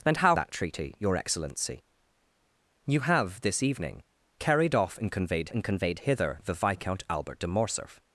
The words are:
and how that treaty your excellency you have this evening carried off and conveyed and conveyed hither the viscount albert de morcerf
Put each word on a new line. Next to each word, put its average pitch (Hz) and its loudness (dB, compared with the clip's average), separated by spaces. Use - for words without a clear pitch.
and 156 4
how 175 6
that - 0
treaty 80 -6
your 98 2
excellency - -4
you 139 2
have 127 2
this - 0
evening 92 -2
carried 156 4
off 98 2
and 104 -2
conveyed 85 -2
and 110 -2
conveyed 90 0
hither 87 0
the 92 -2
viscount 95 -2
albert 73 -4
de 87 -2
morcerf - -2